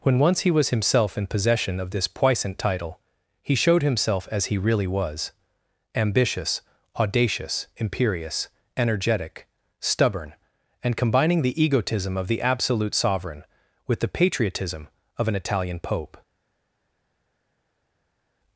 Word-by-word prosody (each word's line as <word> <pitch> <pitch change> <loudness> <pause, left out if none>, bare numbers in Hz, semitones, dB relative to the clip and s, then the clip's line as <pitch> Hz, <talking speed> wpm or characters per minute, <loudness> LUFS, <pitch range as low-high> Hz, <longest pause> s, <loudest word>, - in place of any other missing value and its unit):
When 130 -2 +4
once 170 +7 +4
he 180 - +3
was 155 -4 +3
himself 110 -4 +3
in 100 -1 -3
possession 105 -2 +1
of 90 0 -6
this 95 -2 0
puissant 100 -2 +1
title 90 -4 -3 0.4
he 140 - 0
showed 170 +5 +4
himself 110 -8 +1
as 100 -3 0
he 105 - -1
really 100 0 +1
was; 90 -5 -3 0.6
ambitious, 110 +3 +1 0.4
audacious, 115 -1 0
imperious, 100 -7 -2 0.3
energetic, 110 -6 -1 0.3
stubborn, - - +1 0.5
and 120 -1 0
combining 140 +8 +3
the 125 +5 +1
egotism 110 -10 +1
of 95 -1 -3
the 115 +2 -1
absolute 125 -4 +1
sovereign 90 -6 -1 0.4
with - - -1
the - - 0
patriotism 95 - -1 0.3
of 120 -1 -1
an 105 - 0
Italian 90 -2 -3
pope. - - -5
105 Hz, 125 wpm, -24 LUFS, 95-125 Hz, 0.6 s, When